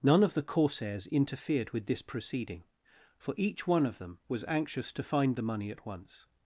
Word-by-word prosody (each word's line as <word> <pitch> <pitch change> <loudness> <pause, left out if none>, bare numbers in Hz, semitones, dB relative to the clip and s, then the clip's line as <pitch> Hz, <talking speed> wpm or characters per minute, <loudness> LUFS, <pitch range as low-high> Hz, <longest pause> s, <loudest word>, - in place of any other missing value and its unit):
None 155 +9 +9
of 195 - +4
the 155 - +1
corsairs 120 - 0
interfered 140 - +1
with 115 -3 -4
this 130 - -1
proceeding, 110 -7 -6 0.6
for - - -4
each 200 0 -1
one 170 -4 +6
of 120 - -4
them 90 -1 -12
was 120 -4 -3
anxious 155 -5 -1
to - - -4
find 140 -4 +3
the 120 - -3
money 110 -2 -2
at 105 - -11
once. 95 -3 -11
130 Hz, 195 wpm, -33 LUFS, 105-150 Hz, 0.6 s, None